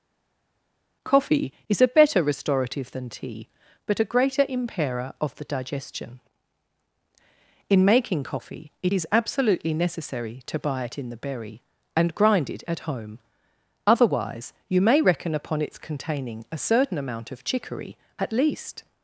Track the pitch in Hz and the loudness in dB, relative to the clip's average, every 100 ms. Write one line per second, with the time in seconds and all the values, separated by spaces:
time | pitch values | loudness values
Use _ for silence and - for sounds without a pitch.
0 | _ _ _ _ _ _ _ _ _ _ | _ _ _ _ _ _ _ _ _ _
1 | - 277 - 143 131 _ _ 214 254 - | 4 4 4 0 0 _ _ 4 6 8
2 | - 185 147 143 - 135 127 147 127 131 | 6 6 2 0 0 0 0 -4 -6 -8
3 | 123 - 131 113 113 _ _ _ - 208 | -8 -10 -10 -10 -14 _ _ _ -4 0
4 | 214 247 269 - 277 254 240 - 143 123 | 2 2 2 2 0 0 -4 -2 -2 -2
5 | 131 - 151 - 151 135 127 139 - - | -6 -4 -4 -4 -6 -4 -4 -6 -6 -12
6 | - 123 _ _ _ _ _ _ _ _ | -12 -14 _ _ _ _ _ _ _ _
7 | _ _ _ _ _ _ _ 190 190 240 | _ _ _ _ _ _ _ 4 6 4
8 | - 156 127 131 - - - _ 180 196 | 2 -4 -2 -6 -6 -14 -14 _ 0 0
9 | 160 214 220 - 247 180 165 156 175 - | 2 0 0 -2 0 0 0 0 -2 -4
10 | - 123 117 123 - 151 151 131 123 - | -8 -6 -6 -10 -8 -4 -2 -2 -4 -6
11 | 123 120 143 127 110 110 _ _ _ - | -8 -8 -8 -8 -10 -14 _ _ _ 0
12 | 170 - 214 202 139 107 - 170 - 131 | 0 4 4 4 0 -6 -6 -6 -4 -6
13 | 107 107 _ _ _ _ _ _ - 233 | -8 -14 _ _ _ _ _ _ 2 4
14 | 220 135 107 113 - _ _ 180 202 294 | 4 2 -4 -8 -12 _ _ 2 4 4
15 | 226 170 170 156 - 151 151 - - 147 | 4 0 -2 -4 -4 -4 -4 -8 -10 -8
16 | - 143 127 113 - 156 - 226 269 160 | -4 -4 -4 -8 -10 -10 0 0 2 -2
17 | 135 117 113 131 - - - 110 95 - | -4 -6 -8 -10 -6 -6 -6 -10 -10 -14
18 | _ - - 220 302 - - - _ _ | _ -6 -2 0 0 -2 -10 -18 _ _